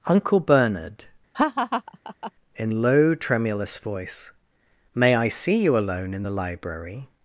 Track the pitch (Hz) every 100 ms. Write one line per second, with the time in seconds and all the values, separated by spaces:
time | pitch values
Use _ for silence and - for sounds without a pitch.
0 | - 180 - 196 156 139 120 92 80 107
1 | - _ _ - 302 277 240 247 - -
2 | - - 226 _ _ - 110 110 120 139
3 | 156 156 - 117 113 104 98 - 110 98
4 | 92 - - _ _ _ _ _ _ 120
5 | 123 120 117 - - 220 190 120 101 90
6 | 92 98 101 98 90 87 87 82 85 110
7 | 135 _